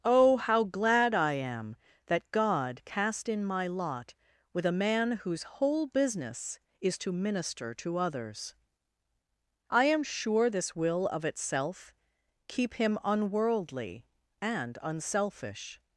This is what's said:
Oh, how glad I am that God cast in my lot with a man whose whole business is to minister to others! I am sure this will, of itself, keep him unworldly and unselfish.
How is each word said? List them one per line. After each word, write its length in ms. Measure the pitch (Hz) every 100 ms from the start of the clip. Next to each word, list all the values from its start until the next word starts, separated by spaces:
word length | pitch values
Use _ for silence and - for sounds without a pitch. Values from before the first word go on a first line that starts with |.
Oh, 340 | 233 254 262 262
how 260 | - 226
glad 500 | 208 190 220 233 240
I 200 | 208 151
am 420 | 143 127 117 110 110 _ _ -
that 220 | 170 _
God 500 | 220 220 165 127 127
cast 440 | - 208 208 220 -
in 160 | 214
my 220 | 196 190 180
lot 480 | 180 170 123 123 - _ _ _
with 140 | 175
a 60 | 175
man 400 | 180 208 220 233 226
whose 200 | 185 165
whole 420 | - - 277 311
business 760 | 302 269 277 208 123 127 - - _ _
is 160 | 185 -
to 140 | 196
minister 640 | 180 202 196 160 - 117
to 240 | 117 170 175
others! 560 | 180 139 113 104 - _ _ _ _ _ _ _ _ _ _ _ _
I 140 | 233
am 180 | 277 311
sure 480 | 285 - 220 214 240
this 240 | 202 -
will, 320 | 170 165 175 185
of 180 | 160
itself, 680 | 156 - - 139 143 185 - _ _ _ _ _ -
keep 280 | - 247
him 240 | - 220 208
unworldly 1040 | 202 208 208 208 226 226 165 131 107 101 _ _ _ _
and 380 | 214 214 120 120
unselfish. 1000 | 156 160 - 208 202 - 107 101 - - _